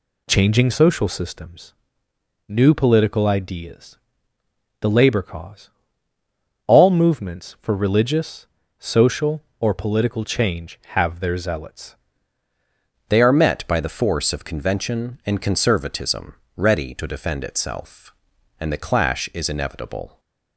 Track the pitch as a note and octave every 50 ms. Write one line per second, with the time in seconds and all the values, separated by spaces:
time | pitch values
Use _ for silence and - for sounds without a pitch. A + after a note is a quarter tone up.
0 | _ _ _ _ _ - - - G2 G2+ G#2+ B2+ B2+ B2+ A#2+ - D#3 F3 E3+ -
1 | G#2+ F#2 - - F2 - - - E2 E2+ F2 - - - _ _ _ _ _ _
2 | _ _ _ _ _ _ _ _ _ - G2+ A2+ B2+ D3 D3+ - C#3 B2 A#2 A2
3 | G#2+ G#2 - G#2+ G#2 G#2 G2+ G2 F#2 - F#2+ E2+ E2+ E2 - _ - - - _
4 | _ _ _ _ _ _ _ _ _ _ _ _ _ _ _ _ - G#2+ G#2 A#2
5 | C3+ C3+ A2+ G2+ F#2 - - F2+ E2 F#2+ G#2 - - _ _ _ _ _ _ _
6 | _ _ _ _ _ _ _ _ _ _ _ _ _ - A2+ C3+ F3 G3 F#3 E3
7 | E3+ E3+ D#3 - G2+ F2+ F2 F2+ - - - _ _ - G#2+ F#2+ G2+ F#2+ G2 G#2+
8 | A2+ B2 D3+ D#3+ D#3+ - - - - _ _ _ _ _ _ _ - - - A2+
9 | A#2 B2+ - - D3+ D3 D#3 D3+ _ _ _ _ - G#2+ G2+ - - G#2+ G#2 A2
10 | A2+ A#2+ - A2+ G#2+ - - - A#2 G2 E2+ E2+ E2 E2 - _ _ - - G2
11 | F2 E2+ E2 F2 F#2 F2+ F2+ F2+ E2+ F2+ E2 D#2 - - _ - - - - _
12 | _ _ _ _ _ _ _ _ _ _ _ _ _ _ _ _ _ _ _ _
13 | _ _ G#2+ A2+ A#2+ B2 C3+ D3+ E3 A2+ D2+ - - - E2+ E2 D2+ D#2 - -
14 | B2 G#2+ E2+ D2 - - - D2+ - - D#2+ D2+ C#2+ F#2 G2 G2 - - A#2 A#2
15 | A#2 B2 B2 - _ G#2 G2+ G2 - G2+ F#2+ - - B2 A2+ E2+ C2+ D2 - -
16 | C2+ - - G1+ G1+ - D#2 _ _ _ _ - F2+ G#2+ G#2+ D#2+ C#2 B1+ B1 -
17 | - D2 D2 - - E2+ D2+ C2+ C3 - _ - - - A1 G1+ - - - -
18 | _ - _ _ _ _ _ _ _ _ _ _ D#2+ D#2 D2+ - - - B2 A#2
19 | E2 B1+ C#2 - - - - E2+ D#2 - D2 D2 C#2 C#2 - - B1 A1+ A1 G1+
20 | G1+ - _ _ _ _ _ _ _ _ _